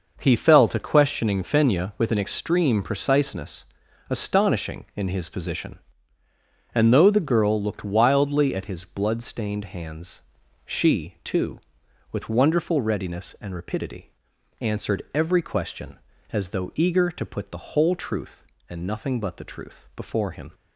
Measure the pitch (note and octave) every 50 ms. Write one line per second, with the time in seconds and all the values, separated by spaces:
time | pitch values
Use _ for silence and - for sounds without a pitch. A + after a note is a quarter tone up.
0 | _ _ _ - - C#3 B2 - - - D#3 C#3+ A#2+ G#2+ - G#2+ - - - D3
1 | C#3+ C3+ - - A#2 G#2+ G2+ F#2+ F2+ - - D3 D3+ C3 G2+ F2 F2 G#2+ - -
2 | A#2 G#2+ A2 G#2 G2 - - - - - E3+ F3+ F3 C#3 A2+ G#2 F#2+ - G#2 -
3 | - - C3+ C#3+ C#3+ - - E2+ D2 - - - - - _ _ _ _ _ _
4 | _ - C3 - - - - F#3+ G#3+ G3+ C3 G#2 - - C2+ G1+ - _ _ -
5 | G2 F#2 F2+ F#2+ E2+ - - F#2+ E2 F2 D#2+ - - - - - _ _ _ _
6 | _ _ _ _ _ _ _ _ _ _ _ _ _ _ _ A#2 A2+ A2+ A#2+ C#3+
7 | F3 G#3 G3+ G#3 E3 C#3 B2+ A2 G#2+ G#2 A2 G#2+ G2+ G#2 - - - G#2 G2 G#2+
8 | A#2 C3 C#3 C#3 D3 C#3+ C#3+ D3 D3 C3+ - F#2+ - - F#2+ E2+ - _ _ G2
9 | G2 G#2+ A2+ A#2 A#2 - - - G#2+ G2+ G#2 G#2 G2+ F#2 - F2+ E2 D#2+ D#2 D#2+
10 | E2+ - - - _ _ _ _ _ _ _ _ _ - - - - E3 B2 F2+
11 | D2+ F2+ _ _ _ - - F3 C3 D#2+ C2+ C#2 _ _ _ _ _ _ _ _
12 | _ _ - G#2 - - A2+ A#2 C3+ D#3 D#3+ F3 - - E3+ D3 A2 A2 G#2+ F#2+
13 | F#2+ F2 F2 F2 - - - _ - G2 F#2 F2 - - - E3 - D#2 - -
14 | - _ _ _ _ _ _ _ _ _ _ _ B2+ A2 G#2+ G2+ - - G#2 -
15 | - _ - D3 D#3+ E3 F3+ F3 E3+ - - F#2+ D#2+ - - - D#2 C#2 C2+ -
16 | _ _ _ _ _ - - G#2+ F#2+ F#2 - F#2+ F#2 - _ - E3 F3+ E3 F#3
17 | F3+ F3 - - A2 - - G#2 - - - F2 - - - - D#3 E3+ F3+ -
18 | - - A2 D#2+ - - - _ _ _ _ _ _ _ F2 E2+ F2 F#2+ G#2+ -
19 | - C#3 C3 A#2 G#2 F#2 - - - - - - - - - - - - _ -
20 | - - - A2+ G#2 F#2 - - C#2+ - - _ _ _ _